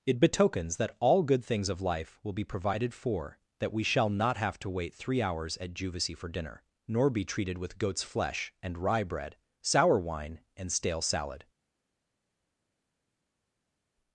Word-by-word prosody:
It 130 -2 +3
betokens 155 - +4
that - - -1
all 190 - +7
good 135 - +3
things 100 -4 0
of 95 -1 -4
life 85 -4 -3
will 105 - -5
be 105 +2 -3
provided 105 +5 -2
for - - -4 0.2
that - - -2
we 110 0 0
shall 110 0 +4
not 110 +4 +1
have 105 -4 -1
to 100 - -6
wait 90 -2 -4
three 130 0 -1
hours 80 -6 -2
at 90 -1 -9
Juvisy 90 -2 -2
for 90 +1 -10
dinner, 85 -4 -8 0.3
nor 120 +6 +4
be 105 -6 -2
treated 90 -4 -3
with 90 +1 -8
goat's 95 - -1
flesh - - -3
and 90 -2 -6
rye 105 +4 +2
bread, 90 - -7 0.2
sour - - +6
wine 80 -1 -7 0.2
and 90 -3 -6
stale 80 0 0
salad." - - -1
95 Hz, 165 wpm, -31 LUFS, 85-110 Hz, 0.3 s, all